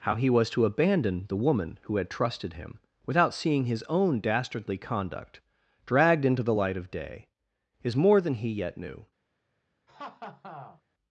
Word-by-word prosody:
How 105 0 -1
he 130 +4 +1
was 115 -2 +4
to 120 - +2
abandon 110 - +1
the 95 - -3
woman 105 - -1
who 105 - -3
had 90 -2 -3
trusted - - -4
him, - - -15 0.3
without 170 -1 +3
seeing 145 -5 0
his 115 -2 -3
own 170 - +1
dastardly 110 -2 -3
conduct 95 -1 -7 0.4
dragged 155 +2 +5
into 130 -1 +2
the 115 -2 0
light 95 -3 -1
of 90 0 -10
day, - - -11 0.6
is 120 +1 -3
more 200 +6 +6
than 160 -7 -2
he 120 +1 -5
yet 105 -5 -6
knew. - - -13
120 Hz, 155 wpm, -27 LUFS, 100-150 Hz, 0.6 s, more